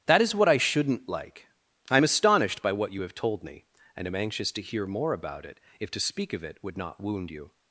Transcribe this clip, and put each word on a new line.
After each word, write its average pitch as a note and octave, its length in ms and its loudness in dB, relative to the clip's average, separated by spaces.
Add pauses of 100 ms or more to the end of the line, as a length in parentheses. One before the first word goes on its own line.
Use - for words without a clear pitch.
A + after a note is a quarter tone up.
"That F3 160 6
is A3+ 140 0
what G3+ 140 6
I D3 80 6
shouldn't C#3 500 0
like. D#2 400 -8 (420)
I C3 80 6
am C#3 80 8
astonished F3 580 4
by G2 100 2
what G2+ 200 -2
you F#2+ 100 -6
have F2+ 140 -8
told A2 280 -2
me, D2 240 -14 (300)
and F2+ 100 -8
am F#2 80 -4
anxious G#2 380 -4
to G#2 100 -8
hear G#2 240 -4
more B2+ 260 -2
about D2+ 320 -8
it, - 160 -18 (180)
if G#2+ 140 -8
to - 80 -6
speak - 320 -4
of E2+ 120 -6
it D#2 180 -12
would F#2+ 140 -8
not F2+ 240 -8
wound G2 300 -6
you. D2+ 220 -14 (180)